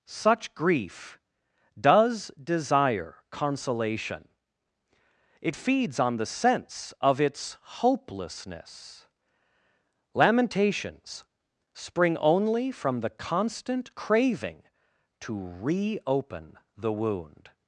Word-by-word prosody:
Such 225 +1 +1
grief 155 - -1 0.6
does 215 - +5
desire 140 -4 +1
consolation. 125 -7 -3 1.1
It 165 - -2
feeds 255 - 0
on 120 -1 +2
the 110 - -2
sense 245 - -1
of 135 0 +4
its 145 -1 -1
hopelessness. 255 +2 -4 1.1
Lamentations 210 -3 +2 0.5
spring 170 -2 +1
only 220 +12 +3
from 135 - -3
the 115 - -3
constant 220 +7 -4
craving 215 - 0 0.6
to 95 -5 -8
reopen 135 - -3 0.2
the 110 -1 -2
wound. 100 -8 -5
160 Hz, 80 wpm, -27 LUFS, -, 1.1 s, does